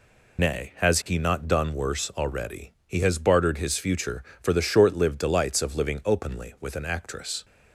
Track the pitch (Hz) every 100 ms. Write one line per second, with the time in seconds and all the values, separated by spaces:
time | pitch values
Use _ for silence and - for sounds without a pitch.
0 | _ _ _ - 85 62 67 - 87 82
1 | - 87 82 87 80 82 78 69 69 73
2 | - - 73 67 57 - - _ _ 90
3 | 95 82 80 90 85 73 71 - 92 90
4 | - 60 - - - 85 80 113 104 85
5 | 85 71 78 87 71 - 71 73 71 71
6 | 101 104 73 58 60 - 71 - 80 85
7 | - - - - - _ _